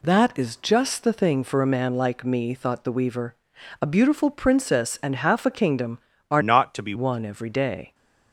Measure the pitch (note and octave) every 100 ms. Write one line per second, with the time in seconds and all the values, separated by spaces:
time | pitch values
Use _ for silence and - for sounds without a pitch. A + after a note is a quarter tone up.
0 | D3 F#3+ A#3+ - A#2+ - - A3+ C4 -
1 | A#3 G#3+ F3+ C3+ B2 C#3 C3+ C3 B2+ B2
2 | B2+ B2 B2 B2 A#2 B2+ B2+ A#2+ B2+ B2
3 | B2+ A#2+ A#2+ _ _ - - - D3+ F3
4 | C4+ D4 D4 - C4 C4 - C3 A2+ -
5 | C#3+ C3 D3+ F3 C4 - F#3 C3 A#2+ A#2
6 | _ _ _ D3 A2+ A#2+ - - G#2 G2+
7 | C3 A#2+ G#2+ G2+ A2+ B2+ C3+ F#2 C2 _
8 | _ _ _